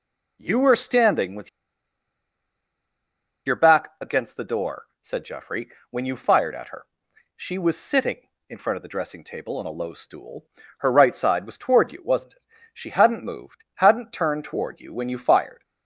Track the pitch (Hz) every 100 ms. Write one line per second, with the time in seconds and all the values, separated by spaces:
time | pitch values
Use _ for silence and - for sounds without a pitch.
0 | _ _ _ _ 110 226 269 233 - 247
1 | 226 139 95 104 101 _ _ _ _ _
2 | _ _ _ _ _ _ _ _ _ _
3 | _ _ _ _ - 123 160 156 - _
4 | - 135 120 - 110 113 85 67 - _
5 | - 98 - 71 - 98 123 - _ 123
6 | 127 262 - 180 90 - - - _ _
7 | _ _ _ _ - 185 170 156 - 277
8 | 180 - _ _ _ 113 - 95 87 98
9 | 90 85 - 104 - 131 90 82 85 78
10 | - - 60 147 _ _ - _ 135 127
11 | 131 - 113 90 101 - - 247 160 -
12 | - 123 - _ _ _ - - 113 156
13 | 233 220 107 71 60 _ _ - 190 220
14 | 214 - 160 151 147 120 78 - 67 98
15 | 123 123 - 120 - - _ _